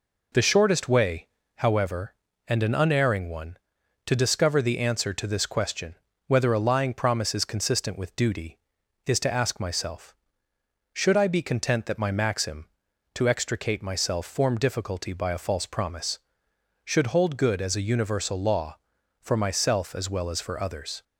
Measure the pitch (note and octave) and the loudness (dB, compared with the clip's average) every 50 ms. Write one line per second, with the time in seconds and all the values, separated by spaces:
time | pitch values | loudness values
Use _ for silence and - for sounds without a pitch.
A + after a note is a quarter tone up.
0 | _ _ _ _ _ _ - B2+ A2+ - - G3+ G#3 G3+ F3+ - - - B2 B2 | _ _ _ _ _ _ 0 2 2 6 6 6 6 6 4 0 2 4 4 4
1 | A2 F2+ E2 - - _ _ _ _ _ _ - - A#2 G#2+ G#2+ G2 F2+ F2+ F2 | 4 4 0 -6 -10 _ _ _ _ _ _ 0 2 2 4 2 0 0 -2 -8
2 | G2 - _ _ _ _ _ _ _ - A#2 A2+ A2 G#2+ A#2+ C3+ D#3 D#3+ D3+ C#3 | -8 -10 _ _ _ _ _ _ _ -2 0 2 2 2 2 2 2 4 4 4
3 | C#3 B2+ G#2+ F#2+ F2+ E2+ E2 D#2+ D#2+ E2 F2 _ _ _ _ _ _ _ _ _ | 4 2 2 0 -2 -6 -8 -8 -10 -12 -14 _ _ _ _ _ _ _ _ _
4 | _ - C3 A#2+ C3+ - - - E3 D3+ D3 D3 A#2+ A#2+ A#2+ A#2 A#2+ A#2+ A#2 - | _ 0 2 2 2 0 2 2 2 4 4 2 2 2 0 0 0 0 0 -2
5 | - G#2 F#2+ - - G2+ G#2+ G2 - - - - G2+ - - - F2+ E2 E2+ _ | -2 -4 -4 -4 -4 -2 -2 -2 -2 -2 -2 -2 -2 -2 -4 -8 -10 -12 -14 _
6 | _ _ _ _ _ - C3+ C3 B2 B2 A2+ G#2+ G#2+ A#2+ B2+ C3+ C3+ C3 A#2+ - | _ _ _ _ _ 2 4 4 6 4 2 4 4 2 2 2 0 -2 -2 0
7 | - B2 A#2+ A#2 A2 - - G#2 - - - G#2 - - B2+ - - A2 F#2 G2 | 0 2 2 2 0 -2 -2 -4 -4 -2 -2 -4 0 0 0 0 -2 -4 -6 -6
8 | F#2+ - _ - A#2+ A#2 F#2+ E2+ E2 E2 - _ _ _ _ _ _ _ _ _ | -8 -8 _ 0 0 0 0 -2 -8 -12 -16 _ _ _ _ _ _ _ _ _
9 | _ - B2 - - C3 A#2+ B2 B2 - - - G2+ F2+ - - - E2+ D#2+ - | _ -2 0 2 0 0 0 2 0 -2 -2 -4 -4 -4 -2 -4 -4 -6 -8 -10
10 | - - _ _ _ _ _ _ _ _ _ _ _ _ _ _ _ _ _ - | -16 -20 _ _ _ _ _ _ _ _ _ _ _ _ _ _ _ _ _ 0
11 | - F#3 G3 G3+ G3+ G3 F3 F3 - - C3+ A#2 - - B2 A#2 G#2+ - G#2 - | 2 4 4 4 4 2 2 0 0 0 -2 0 2 0 0 0 0 -4 -4 -2
12 | G#2+ G2+ G2 G2+ A2 A2 G2+ - - - D2+ D2+ D#2 _ _ _ _ _ _ _ | 0 0 0 0 0 0 0 -2 -4 -4 -6 -10 -14 _ _ _ _ _ _ _
13 | _ _ _ - B2 A#2+ A#2+ - - - A#2+ - - A#2 G#2+ F#2+ G#2 F#2+ F#2+ - | _ _ _ 0 2 2 2 2 0 -4 -4 -4 -2 -4 -4 -2 -4 -6 -4 -2
14 | - - F#2 F2 E2+ - - - C3+ C3 B2 A2 C3+ B2+ - A#2 G2+ - F#2+ F#2 | -2 -2 -2 -4 -4 -6 -2 0 2 2 2 2 0 0 0 -2 -4 -4 -6 -6
15 | - G2 F#2 F2 F#2 F2+ F2 F2 - - G2+ F2 - - - - G2+ E2 F2 E2+ | -6 -8 -6 -4 -2 -2 -2 -2 -2 -2 -2 -2 -2 -4 -4 -4 -4 -4 -6 -6
16 | - - - - _ _ _ _ _ _ _ _ _ _ _ _ _ - - E3 | -6 -6 -6 -8 _ _ _ _ _ _ _ _ _ _ _ _ _ 0 0 2
17 | C#3 A#2 - E3+ F3+ F3+ C#3+ A#2+ C3+ A#2+ G2+ F2+ F#2+ F#2 F#2 G#2 G2 G#2 A#2+ A#2 | 2 2 2 2 2 2 0 0 2 2 2 0 -2 -2 -2 -2 0 0 0 0
18 | A2 G2 G#2+ G2 - - G2 F#2 F#2+ G#2+ G#2+ F2 D#2 D#2 - _ _ _ _ _ | 0 -2 -2 -4 -2 -4 -4 -2 0 2 2 0 -2 -6 -12 _ _ _ _ _
19 | _ _ _ _ _ - B2 A2 G#2 G2 F#2 - - C#3 A2+ G2 F#2 - - F#2 | _ _ _ _ _ -2 0 0 0 0 0 0 0 2 2 0 -2 -4 -8 -8
20 | F#2 F#2+ F#2+ F#2 F2 E2+ E2 - - - F2+ - G2 F#2 D#2+ D2+ C#2+ - - - | -6 -4 -4 -4 -4 -4 -4 -6 -6 -6 -6 -4 -4 -6 -6 -8 -10 -10 -12 -12
21 | _ _ _ | _ _ _